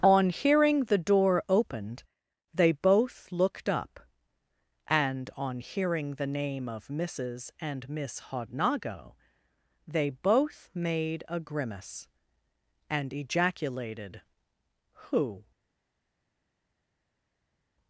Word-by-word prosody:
On 195 Hz, -1 st, +8 dB
hearing 295 Hz, -, +5 dB
the 210 Hz, -2 st, +4 dB
door 195 Hz, 0 st, +4 dB
opened 120 Hz, -, 0 dB, 0.5 s
they 165 Hz, -1 st, +6 dB
both 195 Hz, -, +3 dB
looked 180 Hz, +2 st, 0 dB
up, -, -, -2 dB, 0.9 s
and 135 Hz, -4 st, +2 dB
on 130 Hz, -2 st, -4 dB
hearing 165 Hz, -1 st, -2 dB
the 140 Hz, 0 st, -3 dB
name 140 Hz, -2 st, -3 dB
of 110 Hz, 0 st, -9 dB
Missus 135 Hz, -6 st, -5 dB
and 140 Hz, -5 st, -6 dB
Miss 145 Hz, -4 st, -6 dB
Hodnago, 120 Hz, -4 st, -3 dB, 0.7 s
they 155 Hz, -2 st, 0 dB
both 215 Hz, -, +1 dB
made 160 Hz, -2 st, -2 dB
a 175 Hz, 0 st, -3 dB
grimace, 130 Hz, -, -7 dB, 0.8 s
and 145 Hz, -3 st, -2 dB
ejaculated, 130 Hz, -, -2 dB, 0.7 s
"Who?" -, -, -3 dB
150 Hz, 90 wpm, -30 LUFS, 130-185 Hz, 0.9 s, On